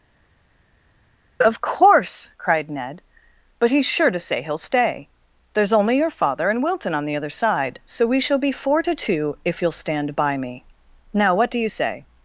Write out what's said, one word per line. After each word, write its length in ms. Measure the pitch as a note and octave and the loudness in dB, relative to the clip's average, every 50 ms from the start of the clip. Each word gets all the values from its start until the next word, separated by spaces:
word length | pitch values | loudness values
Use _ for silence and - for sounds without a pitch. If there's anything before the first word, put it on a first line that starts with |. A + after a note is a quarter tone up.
| _ _ _ _ _ _ _ _ _ _ _ _ _ _ _ _ _ _ _ _ _ _ _ _ _ _ _ _ - | _ _ _ _ _ _ _ _ _ _ _ _ _ _ _ _ _ _ _ _ _ _ _ _ _ _ _ _ 2
"Of 160 | A3+ A3+ - | 2 2 0
course," 680 | - - - - E4+ G4+ G4 C#4 F3+ - - - - - _ | -6 -6 2 6 6 8 8 6 4 2 -2 -2 -2 -4 _
cried 320 | - - - E3 D#3 D3 D3+ | -8 0 0 0 0 0 -6
Ned; 320 | D3 C#3 B2 B2+ D#3 F3+ _ _ _ _ _ _ _ _ _ _ _ _ | -8 -8 -8 -10 -12 -14 _ _ _ _ _ _ _ _ _ _ _ _
"but 120 | A#3+ A#3 | 0 2
he's 160 | C4 D4 C4 | 2 2 0
sure 240 | - - - E4 C4 | 0 0 2 2 2
to 100 | F3+ F3 | 2 0
say 220 | - - D3+ A#2+ | -2 -2 -2 -4
he'll 160 | C#3+ D#3 D3 D#3+ | -2 -4 -2 -2
stay. 500 | - - - B3 B3 F#3+ B2+ C3 C#3+ _ _ _ _ _ _ _ _ _ _ | -2 0 2 2 0 0 -2 -6 -14 _ _ _ _ _ _ _ _ _ _
There's 180 | G#3 G#3 F#3 | -2 2 4
only 240 | A3+ G#3+ G3+ A3 B3 | 4 2 4 2 2
your 140 | C#4 D#4 E4 | 2 0 -2
father 400 | - - E3+ C#3+ C3 - D#3+ F#3+ | 0 0 0 0 0 0 0 0
and 120 | A3 A#3+ | 0 0
Wilton 320 | C4 E4 F#4+ - - F#3+ D#3+ | 0 -2 -2 -2 -4 -4 -2
on 120 | D3 D3 | -2 -2
the 100 | D3+ D3 | -4 -4
other 140 | D3 D3 D3 | -6 -6 -6
side, 500 | - - A#3 A3 F#3+ D3+ C#3 B2 - - _ | -4 -2 0 0 0 0 -2 -4 -6 -10 _
so 200 | - - - A#3+ | -6 -2 -2 0
we 140 | A3+ B3+ C4+ | 0 0 0
shall 200 | C4 - C#4+ C4+ | 0 0 0 0
be 120 | C#4 C#4 | 0 -2
four 300 | B3+ - - C4+ C#4+ D#4+ | -4 -2 -2 0 0 0
to 160 | D#4+ F4 E4 | 0 -2 -4
two 420 | - - - F#3 D3+ D3+ D3 D3 - _ | -4 -2 -2 -2 -2 -2 -4 -6 -4 _
if 160 | F3 E3+ - | -6 -4 -2
you'll 100 | F#3 E3 | -2 0
stand 440 | D#3 - - F3 D3+ D3 D3 D3 D3 | 0 -2 -2 -2 -4 -4 -4 -4 -2
by 200 | D#3 D3 C#3+ C#3+ | -2 0 0 -2
me. 300 | C3+ C3 B2 B2 B2 _ - - _ _ _ - - _ - - | -4 -6 -8 -10 -14 _ -20 -20 _ _ _ -20 -20 _ -4 0
Now 220 | G3+ G#3 G3 F3+ | 2 2 4 4
what 160 | F#3+ A#3+ A#3+ | 2 2 0
do 80 | - A#3+ | 0 -2
you 100 | A3+ | -2
say?" 380 | G#3+ - - C#3+ A#2 G2+ - C3+ _ _ _ | -2 0 0 -2 -2 -4 -8 -14 _ _ _